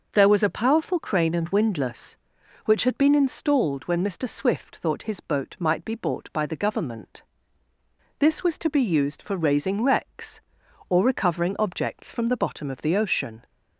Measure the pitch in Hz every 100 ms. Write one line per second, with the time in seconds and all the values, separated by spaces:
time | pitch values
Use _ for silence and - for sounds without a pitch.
0 | _ 208 202 202 202 - 240 311 - 349
1 | - 190 165 170 165 202 220 165 127 -
2 | - - _ _ _ - - 220 254 -
3 | 285 294 269 - - 285 165 139 - 175
4 | 196 - 247 - 262 160 - - 165 139
5 | - 208 - 143 - - 165 160 - 226
6 | 160 127 - - 151 156 - 233 139 113
7 | - - _ _ _ _ _ _ _ _
8 | _ _ 302 - 349 - 311 285 226 156
9 | 143 - - 190 156 143 185 202 254 208
10 | - - - - _ _ _ _ - 175
11 | 226 262 185 170 175 196 208 - 127 -
12 | - - 226 247 156 - 143 131 151 190
13 | 214 - 120 113 _ _ _